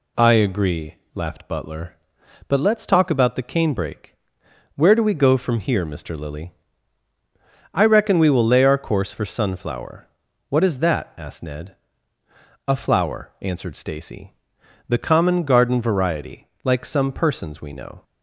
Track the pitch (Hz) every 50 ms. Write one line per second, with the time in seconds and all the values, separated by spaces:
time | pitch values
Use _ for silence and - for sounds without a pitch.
0 | _ _ _ - 117 117 117 110 104 98 92 104 101 92 87 82 78 78 - _
1 | _ _ _ 101 85 80 78 - - _ 85 78 - - 78 78 85 87 _ _
2 | _ _ _ _ _ _ - - - _ 139 135 143 196 233 - - - 196 180
3 | 180 - 156 131 127 120 - - 123 - - 165 165 160 127 - 82 76 - _
4 | - _ _ _ _ _ _ _ _ _ _ _ _ _ _ - 147 185 220 220
5 | 220 214 190 143 139 131 131 127 - - 120 110 - - 127 98 85 78 73 71
6 | - - 82 73 76 73 73 76 80 85 _ _ _ _ _ _ _ _ _ _
7 | _ _ _ _ _ _ _ _ _ _ _ _ _ _ - - 208 226 220 214
8 | 208 - 190 170 160 151 135 123 113 113 123 127 131 135 139 135 - - 110 98
9 | 95 - - - 107 - - - 107 98 92 87 - 80 67 60 57 50 50 -
10 | - _ _ _ _ _ _ _ _ _ 139 151 185 185 147 123 147 170 143 85
11 | - - _ - 78 76 - - - 80 73 76 85 98 _ _ _ _ _ _
12 | _ _ _ _ _ _ _ _ _ _ _ _ _ - 135 - - - 120 95
13 | 87 78 62 52 - - _ _ - 95 90 - - 90 78 - - - 78 78
14 | - - 57 - 85 92 _ _ _ _ _ _ _ _ _ _ _ - 120 120
15 | - - 160 160 175 180 180 180 165 135 131 123 123 120 123 123 110 117 104 98
16 | 95 90 80 76 69 65 - - _ _ _ _ _ 131 127 127 - - - 147
17 | 135 135 135 - 170 156 - - - 78 73 - - 73 - 67 55 50 50 87
18 | _ _ _ _